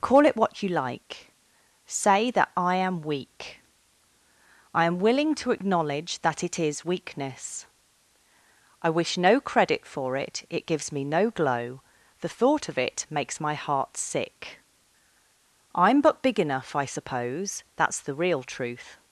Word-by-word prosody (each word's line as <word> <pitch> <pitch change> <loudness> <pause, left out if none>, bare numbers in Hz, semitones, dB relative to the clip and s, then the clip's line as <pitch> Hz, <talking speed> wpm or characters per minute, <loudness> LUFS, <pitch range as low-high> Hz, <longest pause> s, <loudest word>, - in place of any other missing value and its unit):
Call 275 +4 +7
it 295 - +6
what 225 -2 0
you 200 - 0
like, 150 -8 -5 0.5
say 210 +4 +3
that 220 - +3
I 180 0 +3
am 185 -3 -1
weak. 145 -4 -8 1.1
I 165 - +5
am 170 +1 +1
willing 270 +10 +3
to 250 -2 -2
acknowledge 170 -7 -1
that 165 0 0
it 175 - -3
is 155 -1 -2
weakness. 140 -7 -6 1.1
I 165 - +1
wish 170 +2 0
no 190 +9 +6
credit 460 +9 +2
for 130 -2 -5
it, 140 - -5
it 170 - -5
gives 155 -2 -2
me 140 -2 -4
no 170 +11 +2
glow, 130 - -2 0.4
the 170 - -5
thought 265 - +2
of 160 - -9
it 125 - -1
makes 145 0 -4
my 150 -1 -2
heart 140 -2 -2
sick. - - -5 1.1
I'm 285 - +6
but 310 +1 +5
big 260 -4 +2
enough 140 -6 -1
I 140 -1 +1
suppose 130 +9 -5
that's - - +1
the 145 - -7
real 170 -4 0
truth. 120 -1 -9
170 Hz, 150 wpm, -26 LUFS, 140-200 Hz, 1.1 s, Call